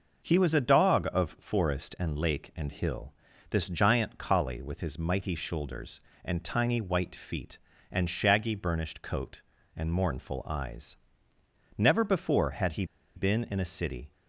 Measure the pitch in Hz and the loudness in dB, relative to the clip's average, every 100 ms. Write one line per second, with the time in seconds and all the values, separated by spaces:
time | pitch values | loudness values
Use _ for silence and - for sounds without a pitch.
0 | _ _ - 175 175 156 123 139 190 131 | _ _ 2 4 6 2 4 4 6 2
1 | 80 92 85 - - 104 80 69 - - | 2 0 0 -4 -2 0 2 0 -4 -4
2 | 87 73 82 73 - - 73 - 82 58 | -2 0 0 0 -4 -8 -8 -2 -2 -2
3 | 58 _ _ - - 104 - 87 104 120 | -10 _ _ -20 -2 -2 0 2 4 4
4 | 107 - - 95 67 62 67 76 82 80 | 0 -6 2 2 2 -4 -6 -4 -4 -2
5 | 82 95 95 82 - 82 71 60 57 - | 0 0 -2 -4 -4 -4 -4 -6 -8 -12
6 | _ _ - 87 - 120 120 120 92 90 | _ _ -4 -4 -2 -2 0 -2 0 0
7 | 90 - - 80 - - _ _ _ 98 | 0 -8 -8 -8 -8 -16 _ _ _ 0
8 | 87 - 101 104 113 101 87 82 80 - | 0 2 4 4 2 -2 0 0 -2 -8
9 | - 71 67 - _ _ _ - 80 87 | -4 -4 -4 -12 _ _ _ -6 -2 0
10 | 92 65 - 67 - 73 64 57 - - | 0 -2 -6 -8 -4 -6 -6 -8 -14 -16
11 | _ _ _ _ _ _ _ - 110 180 | _ _ _ _ _ _ _ 2 4 4
12 | 208 196 - 127 73 67 92 - 92 _ | 2 0 2 2 2 0 -2 0 -4 _
13 | _ - 95 110 - 98 90 - 80 64 | _ -2 0 0 0 -2 -2 -2 -4 -6
14 | 69 _ | -12 _